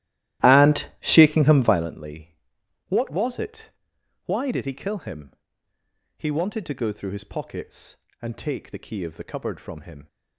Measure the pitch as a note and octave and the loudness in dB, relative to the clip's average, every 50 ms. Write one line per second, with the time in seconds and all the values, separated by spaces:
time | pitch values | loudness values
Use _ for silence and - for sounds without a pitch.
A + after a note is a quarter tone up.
0 | _ _ _ _ _ _ _ _ - B2 C3 C#3 C#3+ D3 D3 - - - _ _ | _ _ _ _ _ _ _ _ 6 8 8 8 8 6 4 0 -4 -10 _ _
1 | - - - E3 D#3+ D3+ - D#3+ C#3+ C#3+ D3+ C#3 A#2 - G2+ E2+ E2 E2 - - | 0 6 8 8 8 8 6 2 4 6 4 6 4 4 2 2 0 -6 -8 -10
2 | D2+ D2+ D2+ D#2+ D#2 _ _ _ _ _ _ _ _ _ _ _ _ _ F#3 A3 | -12 -12 -12 -14 -16 _ _ _ _ _ _ _ _ _ _ _ _ _ -2 -2
3 | C4 - C#3+ F3 A3 B3+ A#3+ - G2 - - - - - _ _ _ _ _ _ | -2 -2 -4 -4 -4 -4 -4 -6 -8 -8 -8 -18 -20 -20 _ _ _ _ _ _
4 | _ _ _ _ _ - F#3 A#3 C#4 C#4 G#3 C3+ A2 C3+ C3 - - G3 G#3+ F#3+ | _ _ _ _ _ -4 -4 -4 -2 -2 -4 -4 -4 -6 -8 -6 -6 -6 -6 -6
5 | - G#2+ E2 D2+ D2 C#2 _ _ _ _ _ _ _ _ _ _ _ _ _ _ | -6 -8 -10 -10 -12 -16 _ _ _ _ _ _ _ _ _ _ _ _ _ _
6 | _ _ _ _ - D3+ D3 D3+ F3 G#3 - A3 F3 - C3 - A#2+ A2 G#2 - | _ _ _ _ -6 -4 -2 -2 -4 -2 -4 -6 -6 -6 -4 -2 -2 -4 -4 -4
7 | - F#2+ F#2+ G2+ - _ - D#3 C#3+ - - F#2 - _ - - - - - _ | -6 -6 -6 -6 -8 _ -8 -10 -8 -8 -10 -10 -10 _ -10 -8 -8 -10 -10 _
8 | _ _ _ _ - A2+ A2 - - D3+ C3+ G2+ - - - - - - A2+ G2+ | _ _ _ _ -10 -10 -8 -6 -6 -6 -6 -6 -8 -12 -14 -14 -10 -8 -6 -6
9 | F2 E2 D#2 - E2+ - - C#3 B2+ A2+ F#2+ D#2+ - - E2+ D#2 D#2+ F2 D#2 D2 | -6 -6 -8 -10 -12 -10 -10 -8 -6 -6 -8 -8 -10 -12 -12 -12 -12 -14 -16 -16
10 | D2 _ _ _ _ _ _ | -18 _ _ _ _ _ _